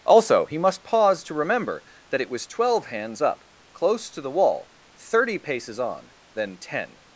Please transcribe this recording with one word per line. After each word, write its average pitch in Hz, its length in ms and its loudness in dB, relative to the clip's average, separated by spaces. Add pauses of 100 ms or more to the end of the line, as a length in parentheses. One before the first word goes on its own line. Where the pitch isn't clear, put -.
Also 143 420 6
he 147 100 -6
must 185 260 0
pause 202 400 2
to - 120 -10
remember 151 500 -2 (240)
that 131 120 -2
it 104 80 -4
was 120 180 -8
twelve 233 400 0
hands 110 340 -8
up, - 220 0 (280)
close 220 380 -2
to - 120 -12
the 135 100 -6
wall, 135 400 0 (260)
thirty 226 400 0
paces 120 420 -6
on, 78 320 -6 (220)
then 101 240 -6
ten. 110 400 -10 (180)